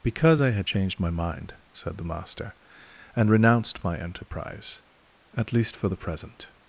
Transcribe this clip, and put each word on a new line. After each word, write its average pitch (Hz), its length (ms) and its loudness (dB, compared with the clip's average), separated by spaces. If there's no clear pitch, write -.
"Because 156 380 4
I 135 120 4
had 101 180 0
changed 95 340 0
my 85 80 2
mind," 85 460 -4
said - 240 -8
the 85 80 -8
Master, 82 500 -8
"and 107 160 4
renounced 113 520 4
my 85 160 -2
enterprise, - 840 -10
at - 220 -4
least 113 200 0
for 104 140 -2
the 92 100 -2
present. - 520 -10